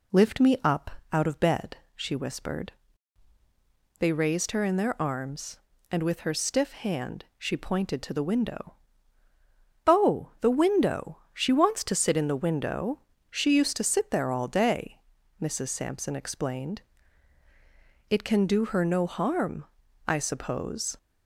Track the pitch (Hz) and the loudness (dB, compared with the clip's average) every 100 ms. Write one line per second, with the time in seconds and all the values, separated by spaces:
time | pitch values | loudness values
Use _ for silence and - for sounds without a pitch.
0 | _ 185 220 - 262 262 - 143 - - | _ 6 6 6 4 6 2 0 -4 -16
1 | - 156 156 147 170 147 - - _ - | -2 0 0 2 2 2 -4 -18 _ -12
2 | - 143 127 - - - 196 _ _ _ | -6 -4 -6 -8 -8 -8 -8 _ _ _
3 | _ _ - _ _ _ _ _ _ _ | _ _ -20 _ _ _ _ _ _ _
4 | 170 151 156 170 - 214 202 185 220 - | 0 2 0 0 -2 -2 0 0 -2 -2
5 | 151 131 135 143 - - _ _ _ 175 | -4 -4 -8 -10 -14 -18 _ _ _ -2
6 | 160 170 165 156 - 262 277 - 214 151 | -2 -2 -4 -2 0 0 0 -4 -4 -4
7 | 127 - - _ - 165 - 190 190 135 | -6 -10 -16 _ -6 -6 -2 -2 0 -4
8 | - 147 147 240 214 - - _ _ _ | -4 -4 0 0 0 -4 -14 _ _ _
9 | _ _ _ _ _ _ _ _ - 359 | _ _ _ _ _ _ _ _ 4 6
10 | 370 143 - _ 226 254 349 403 196 - | 6 2 -6 _ 0 4 4 4 2 0
11 | - - _ - - 262 381 440 - 185 | -8 -16 _ -4 0 4 4 2 -4 0
12 | - 156 147 139 170 156 123 - 190 294 | 2 2 0 0 0 0 -2 -4 -6 -6
13 | _ _ _ - 294 285 285 - 220 - | _ _ _ -2 4 4 2 -2 0 0
14 | - 175 131 127 123 180 233 180 - - | 0 0 0 -2 0 2 2 0 -6 -18
15 | _ _ _ _ 156 - 131 - 127 131 | _ _ _ _ -6 -4 -6 -6 -6 -6
16 | - 139 - - 139 127 139 214 _ _ | -8 -8 -8 -4 -4 -4 -6 -8 _ _
17 | _ _ _ _ _ _ _ - _ _ | _ _ _ _ _ _ _ -20 _ _
18 | _ 208 - 208 190 202 220 185 170 180 | _ -2 2 2 4 2 2 2 2 2
19 | 175 - 202 349 208 156 - _ _ _ | 0 0 0 0 -2 -4 -14 _ _ _
20 | - 156 - 131 - 127 - 226 - - | -4 -2 -2 -6 -4 -4 -4 -6 -8 -8
21 | _ _ | _ _